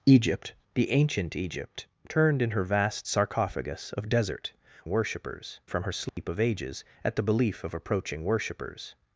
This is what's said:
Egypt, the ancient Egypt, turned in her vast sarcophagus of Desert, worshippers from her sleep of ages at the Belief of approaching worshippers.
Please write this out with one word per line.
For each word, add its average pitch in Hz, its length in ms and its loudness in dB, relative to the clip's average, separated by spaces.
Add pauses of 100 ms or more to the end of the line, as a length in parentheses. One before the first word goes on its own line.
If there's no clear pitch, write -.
Egypt, 110 480 6 (200)
the 117 180 2
ancient 120 440 2
Egypt, 78 500 -6 (240)
turned 156 320 2
in 117 100 0
her 104 120 0
vast 101 440 0
sarcophagus 90 880 -2
of 107 140 -4
Desert, 107 440 -2 (360)
worshippers - 760 -4
from 92 180 -2
her 95 80 -2
sleep - 360 -8
of 87 120 -4
ages 80 440 -2 (200)
at - 120 -2
the 110 60 0
Belief 107 420 2
of 82 100 -6
approaching 82 500 -4
worshippers. - 720 -4 (200)